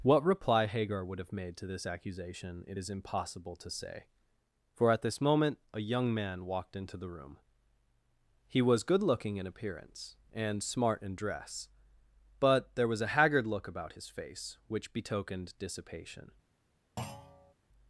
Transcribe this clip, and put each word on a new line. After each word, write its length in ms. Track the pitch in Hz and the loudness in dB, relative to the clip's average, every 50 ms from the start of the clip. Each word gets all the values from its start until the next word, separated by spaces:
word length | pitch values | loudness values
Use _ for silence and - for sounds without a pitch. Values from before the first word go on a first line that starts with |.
| - | 8
What 200 | 123 147 147 139 | 8 6 8 6
reply 420 | 175 196 - - - 117 110 110 | 4 2 2 2 4 4 4 4
Hagar 400 | 104 98 117 107 101 104 95 92 | 2 0 -2 0 0 -2 -4 -4
would 140 | 90 95 92 | -6 -6 -8
have 120 | - - | -6 -6
made 240 | 104 98 92 87 85 | -6 -6 -6 -8 -8
to 100 | - - | -10 -8
this 180 | 92 95 92 - | -6 -6 -6 -4
accusation 760 | 92 87 87 _ 101 90 92 87 90 90 - - 90 87 87 - | -6 -6 -6 _ -8 -6 -6 -8 -8 -8 -10 -10 -8 -10 -10 -10
it 120 | - 95 | -8 -8
is 120 | 98 92 98 | -8 -6 -6
impossible 680 | 101 95 - - - 95 90 - - 90 85 87 87 | -6 -8 -6 -4 -4 -4 -4 -4 -10 -12 -12 -12 -14
to 120 | - - 87 | -12 -12 -10
say, 360 | - - - 87 85 - - _ _ _ _ _ _ _ _ _ _ _ _ _ _ | -10 -10 -10 -10 -12 -14 -16 _ _ _ _ _ _ _ _ _ _ _ _ _ _
for 200 | - 120 117 113 | 4 6 6 6
at 80 | 110 | 4
this 180 | - 117 - - | 2 -4 -2 2
moment 400 | 139 143 151 156 151 147 131 _ _ _ - | 4 4 6 6 4 4 0 _ _ _ -8
a 80 | 110 | -6
young 320 | 107 107 120 123 127 120 113 | -4 -2 0 0 2 2 0
man 320 | 107 104 98 92 90 90 | 0 -2 -2 -6 -6 -6
walked 320 | 90 92 92 92 _ - | -4 -4 -4 -4 _ -10
into 200 | 98 98 90 - | -10 -8 -8 -8
the 120 | 90 95 90 | -10 -8 -10
room. 300 | 87 82 69 69 71 - _ _ _ _ _ _ _ _ _ _ _ _ _ _ _ _ _ _ _ _ _ | -10 -12 -14 -16 -18 -18 _ _ _ _ _ _ _ _ _ _ _ _ _ _ _ _ _ _ _ _ _
He 140 | _ - 131 | _ 2 4
was 240 | 123 123 120 110 - | 6 6 6 4 4
good 180 | - 175 196 208 | 2 2 4 6
looking 340 | 170 123 - - 107 101 | 4 2 2 0 -4 -4
in 100 | 98 92 | -4 -6
appearance, 680 | 92 90 - 113 101 87 - - - - - - - - _ _ _ | -8 -8 -8 -8 -8 -8 -8 -14 -16 -16 -16 -16 -16 -18 _ _ _
and 320 | - 110 110 107 104 104 | -6 -4 -2 -2 -2 -2
smart 380 | - - - 127 123 113 110 - | -4 -4 0 2 2 2 2 0
in 140 | 101 98 95 | -4 -8 -6
dress, 540 | 90 107 101 82 76 - - - - - _ _ _ _ _ - - _ _ _ _ _ _ _ - | -4 -4 -4 -4 -4 -8 -12 -12 -14 -14 _ _ _ _ _ -20 -20 _ _ _ _ _ _ _ 4
but 340 | 139 135 135 127 - - _ | 6 6 6 6 4 0 _
there 120 | 127 120 | 2 2
was 140 | 113 113 104 | 2 2 0
a 60 | 113 | 0
haggard 400 | 101 104 143 151 156 147 139 110 | 2 6 6 6 8 6 4 4
look 200 | 110 107 98 - | 2 -2 -2 -4
about 280 | - 85 90 82 - - | -6 -8 -8 -8 -8 -10
his 120 | - - | -14 -16
face 520 | - - - 82 65 - - - - - _ _ | -12 -10 -10 -10 -10 -12 -12 -12 -12 -14 _ _
which 260 | _ 110 107 - - | _ -4 -4 -4 -2
betokened 600 | _ 117 - - 113 101 98 - 98 92 90 87 - | _ -6 -4 -2 -2 -2 -2 -4 -6 -6 -6 -8 -8
dissipation. 760 | _ 98 90 - - 85 - - 82 85 - - - - - _ _ _ _ _ _ _ _ _ _ _ _ _ - - - - - - - - - - _ _ _ _ _ _ _ _ | _ -8 -8 -8 -10 -12 -12 -12 -12 -12 -14 -14 -16 -16 -18 _ _ _ _ _ _ _ _ _ _ _ _ _ -10 -8 -8 -10 -16 -18 -20 -20 -20 -20 _ _ _ _ _ _ _ _